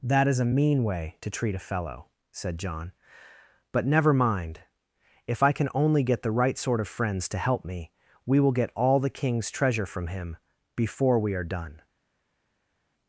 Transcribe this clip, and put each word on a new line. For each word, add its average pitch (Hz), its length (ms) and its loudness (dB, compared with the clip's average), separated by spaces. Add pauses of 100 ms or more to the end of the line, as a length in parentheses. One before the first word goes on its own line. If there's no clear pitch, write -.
"That 135 240 4
is 135 120 2
a 123 160 2
mean 143 320 4
way 85 340 -4
to - 100 -6
treat 104 260 -2
a 95 100 -8
fellow," 82 420 -6 (240)
said 85 260 -6
John. 85 360 -6 (800)
"But 110 120 0
never 151 280 4
mind! 101 480 0 (680)
If 120 160 0
I 143 80 6
can 143 240 0
only 147 300 4
get 120 180 2
the 113 80 0
right 127 260 2
sort 123 220 0
of 104 80 -4
friends 101 400 -2
to - 100 -6
help 127 280 -2
me 87 260 -10 (340)
we 135 140 4
will 139 140 4
get 120 240 0
all 131 240 4
the 135 80 -2
King's 120 420 -2
treasure 110 360 0
from 90 200 -6
him 85 300 -6 (360)
before 120 460 0
we 104 160 -2
are 90 80 -4
done." 82 380 -8 (1300)